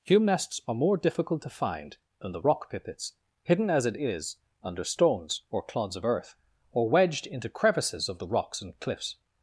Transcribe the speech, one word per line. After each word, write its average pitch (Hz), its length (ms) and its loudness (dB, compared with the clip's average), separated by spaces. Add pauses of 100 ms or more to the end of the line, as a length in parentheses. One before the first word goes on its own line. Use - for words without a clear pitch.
Hume 214 220 6
nests - 420 0
are 120 60 -2
more 160 240 2
difficult 160 460 0
to - 60 -10
find - 480 -4 (240)
than 95 100 -6
the 87 100 -6
Rock - 320 2
Pipit's, - 420 -10 (300)
hidden 196 260 2
as 143 160 4
it 113 120 0
is 104 400 -4 (260)
under 90 220 -6
stones 107 680 0
or 104 120 -2
clods 101 340 -4
of 95 80 -8
earth, 117 300 -2 (360)
or 117 180 0
wedged 165 380 4
into 120 220 -8
crevices - 600 0
of 95 100 -8
the 95 80 -6
rocks 101 340 -2
and 92 180 -14
cliffs. - 380 -6 (260)